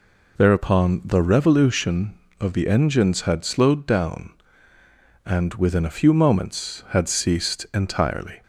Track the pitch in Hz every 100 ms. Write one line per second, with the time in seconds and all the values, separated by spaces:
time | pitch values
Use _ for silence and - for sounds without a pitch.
0 | _ _ _ - 101 98 - 95 90 90
1 | - 95 85 117 156 143 139 - 104 87
2 | 104 - _ _ 98 90 85 110 151 135
3 | 95 87 - 82 - - 131 147 143 104
4 | 82 - - _ _ _ _ _ _ _
5 | _ _ - 90 87 - 90 87 82 -
6 | 151 156 156 95 - - - - - 92
7 | 85 - - 85 - - - 104 95 -
8 | 76 50 - -